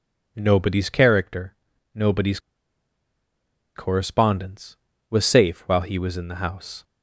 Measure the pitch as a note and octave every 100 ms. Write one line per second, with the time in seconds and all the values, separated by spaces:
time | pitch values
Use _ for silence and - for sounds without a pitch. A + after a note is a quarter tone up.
0 | _ _ _ A2 G#2 G2 F#2+ G2+ G2 -
1 | B2+ G#2 - F2+ F#2+ _ _ _ _ A2
2 | G#2+ G2+ G2 G2 _ _ _ _ _ _
3 | _ _ _ _ _ _ _ - - F#2+
4 | F#2 - A2 G2 F#2+ G2 - _ _ _
5 | _ A2 - C3 F2+ - - F2+ F2 F#2
6 | F2+ F2+ F2 F2 F#2 F#2+ - - _ _